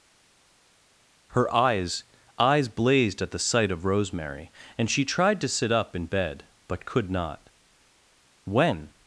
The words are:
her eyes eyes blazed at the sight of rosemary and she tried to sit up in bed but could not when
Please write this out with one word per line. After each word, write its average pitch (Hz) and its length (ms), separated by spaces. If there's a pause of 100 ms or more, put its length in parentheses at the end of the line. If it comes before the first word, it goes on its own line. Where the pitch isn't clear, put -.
(1300)
her 123 200
eyes 117 500 (360)
eyes 135 300
blazed 120 520
at 92 120
the - 60
sight 107 340
of 85 120
rosemary 90 680 (280)
and 113 100
she 139 160
tried 185 360
to 139 80
sit 113 240
up 110 240
in 87 100
bed 82 380 (220)
but - 200
could 101 240
not 87 400 (920)
when 98 500 (120)